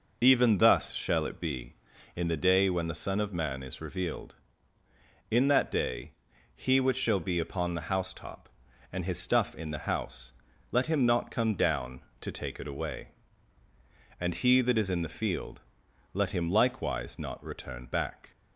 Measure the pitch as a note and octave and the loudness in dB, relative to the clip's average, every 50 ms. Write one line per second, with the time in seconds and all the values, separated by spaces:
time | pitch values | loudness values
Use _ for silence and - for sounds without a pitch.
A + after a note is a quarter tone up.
0 | _ _ _ _ A#2 C3 C3 A#2+ B2 A#2 G#2+ F2 G#2+ A2+ G2 E2 - - - - | _ _ _ _ 6 6 6 8 6 4 6 6 8 6 6 6 2 -6 -8 -6
1 | - - F2 D#2+ D#2 C2 - - F2 D#2+ C#2 B1 A#1 A#1+ - _ _ _ _ - | -2 0 0 0 0 -2 -4 -4 -4 -4 -4 -4 -6 -10 -16 _ _ _ _ -20
2 | - - _ F2+ F2 E2+ E2 D2 D2+ F2+ F#2 F#2+ G2 F#2+ F2+ F2 E2+ E2 D#2+ - | -20 -12 _ -2 0 0 0 2 2 4 4 4 4 2 2 0 -2 -2 -4 -2
3 | - G2 F#2+ G#2 G#2+ G2+ - E2+ D#2+ C#2+ C2+ C2+ C2+ C2 - - D#2 D2+ D2 F#2 | -2 -2 0 -2 -2 -2 -2 -2 -2 -2 -4 -6 -8 -10 -8 -8 -10 -6 -4 -2
4 | F2+ E2 C2+ A1+ A1 - - _ _ _ _ _ _ _ _ _ _ _ _ _ | -2 -2 -2 -6 -10 -12 -16 _ _ _ _ _ _ _ _ _ _ _ _ _
5 | _ _ _ _ _ _ G#2+ A#2+ C3+ C#3+ C#3+ C3 - - - F2 D2+ C2+ B1 A#1+ | _ _ _ _ _ _ 2 2 4 6 4 4 2 2 0 0 0 0 -2 -6
6 | B1 D2+ _ _ _ _ _ _ _ _ _ - - C3 C3 C3+ B2+ C3 B2 - | -8 -12 _ _ _ _ _ _ _ _ _ -6 0 2 2 4 4 2 0 0
7 | - - G#2+ F#2+ E2 F#2+ F2 E2+ D#2+ - - F#2+ F2 F2 F2 E2 D#2 - G2 F#2+ | 0 0 0 2 0 0 -2 -2 -2 -2 -2 -2 0 0 -2 -4 -2 0 0 0
8 | F2+ - - - - - - - - - _ _ - - - - - - - F#2+ | 0 -2 -8 -10 -10 -12 -12 -12 -18 -20 _ _ -20 -20 -20 -20 -18 -8 -6 -4
9 | E2+ F#2+ F2 - - - A#2+ A#2+ G2+ - - - E2 D#2 D2+ D2+ - G#2 F2+ D2+ | -2 0 0 -2 0 2 2 2 2 0 -6 -8 -6 -4 -6 -4 -2 -2 -2 -2
10 | B1 - - - - - - - _ _ _ _ - _ - B2 C3 - D#3+ D3 | -4 -6 -8 -12 -12 -12 -16 -20 _ _ _ _ -14 _ -2 -2 0 0 0 2
11 | B2 A#2+ A#2+ A#2+ - - - C3 A#2 A2+ G2+ E2 F2+ E2 D#2 C2+ B1+ B1+ C2 C2 | 4 4 2 2 0 -4 -4 0 0 0 2 2 2 2 2 -2 -4 -8 -10 -14
12 | - _ _ _ - G2+ F2+ - - C#2 C#2 - C#2+ D2 C#2 C#2+ D#2+ D2+ B1+ A1+ | -16 _ _ _ -8 -8 -6 -4 -6 -6 -6 -6 -8 -8 -4 -4 -4 -4 -4 -8
13 | A1+ - _ _ _ _ _ _ _ _ _ _ - _ _ _ - _ _ - | -12 -16 _ _ _ _ _ _ _ _ _ _ -20 _ _ _ -20 _ _ -20
14 | - _ - - F2+ F2+ E2+ - - B2 B2+ C3 A#2+ B2 A#2 A2 G#2 F#2 F2+ F2 | -20 _ -10 -4 -2 -2 -2 2 4 4 4 4 4 2 2 2 2 0 0 -2
15 | E2+ D2+ - - A2 G#2+ F2 C#2 A#1 A#1 - - _ _ _ _ _ _ _ _ | -2 -4 -4 -4 -2 -2 -2 -2 -4 -8 -12 -16 _ _ _ _ _ _ _ _
16 | _ _ - F#2+ G2+ F2+ - F2+ E2+ E2 F#2 G#2+ A#2+ B2+ B2 - - C#2+ B1 A#1+ | _ _ -2 -2 -2 0 0 -2 0 2 2 2 2 2 0 -4 -4 -4 -4 -4
17 | B1 - - - D2+ C#2 B1+ - - D#2 D2 - - - B1+ A#1+ B1 C2 - E2+ | -6 -8 -8 -8 -6 -8 -8 -8 -8 -10 -10 -8 -8 -10 -10 -10 -8 -4 -2 -2
18 | D#2 - - _ - - _ _ _ _ _ | -2 -2 -8 _ -20 -20 _ _ _ _ _